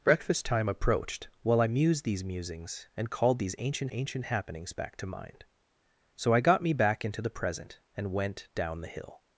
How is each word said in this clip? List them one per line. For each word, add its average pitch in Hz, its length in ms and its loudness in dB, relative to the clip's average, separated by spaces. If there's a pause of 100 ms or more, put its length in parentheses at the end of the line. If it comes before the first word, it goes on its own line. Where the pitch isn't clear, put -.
Breakfast - 420 4
time 110 220 2
approached - 600 0 (140)
while 117 180 4
I 113 60 4
mused 143 380 2
these 98 180 0
musings 87 640 -8 (100)
and 107 120 -4
called 123 300 2
these 95 180 -2
ancient 135 340 -4
ancient 123 360 -6
happenings 85 480 -6
back - 240 -8
to 98 100 -8
mind; - 380 -12 (680)
so - 180 2
I 120 80 8
got 165 220 4
me 165 100 2
back 110 320 2
into 110 180 -4
the 110 80 -4
present - 500 -6 (160)
and 101 160 -4
went 98 440 -2
down 82 260 -4
the 82 60 -10
hill. - 360 -12 (140)